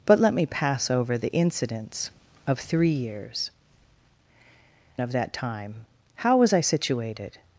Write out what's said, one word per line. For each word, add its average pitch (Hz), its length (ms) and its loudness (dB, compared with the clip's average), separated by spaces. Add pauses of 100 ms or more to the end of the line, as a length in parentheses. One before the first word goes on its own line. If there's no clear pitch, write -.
But 208 140 8
let 220 140 4
me 170 120 0
pass 139 440 -2
over 123 280 0
the 117 140 -4
incidents 135 800 -2 (360)
of 135 120 0
three 165 300 0
years. 113 600 -6 (1500)
Of 123 120 -2
that 123 220 -2
time 107 400 -8 (460)
how 254 160 4
was 247 160 6
I 185 80 6
situated? 113 760 -2 (200)